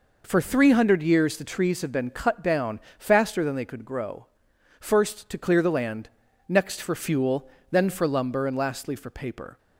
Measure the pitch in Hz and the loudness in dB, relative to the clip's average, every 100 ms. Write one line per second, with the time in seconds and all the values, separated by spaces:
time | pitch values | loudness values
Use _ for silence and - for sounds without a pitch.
0 | _ _ - 190 - 254 277 233 220 185 | _ _ 0 0 2 4 6 6 4 2
1 | 151 165 156 - 143 - 180 175 147 131 | 4 4 4 -2 -10 -2 0 0 -4 -4
2 | 123 - 240 220 175 156 117 107 - _ | -4 -2 -4 -2 0 0 -2 -6 -14 _
3 | - 208 214 - 151 135 117 120 110 131 | 2 4 4 -2 -2 -4 -6 -10 -8 -8
4 | 104 - _ _ _ _ _ _ - 214 | -6 -10 _ _ _ _ _ _ 2 2
5 | 208 - - - - 170 170 151 117 110 | 2 -4 -14 -8 2 2 4 0 -2 -6
6 | 110 _ _ _ - 190 - - - 160 | -12 _ _ _ 0 0 0 -10 -6 -6
7 | - 147 131 135 - _ _ 180 190 185 | -2 0 0 -2 -6 _ _ 0 0 0
8 | 165 135 127 135 135 131 135 123 - 131 | -2 0 -2 -4 -4 -2 -4 -6 -10 -10
9 | 120 - 131 - - - _ | -10 -12 -12 -10 -16 -18 _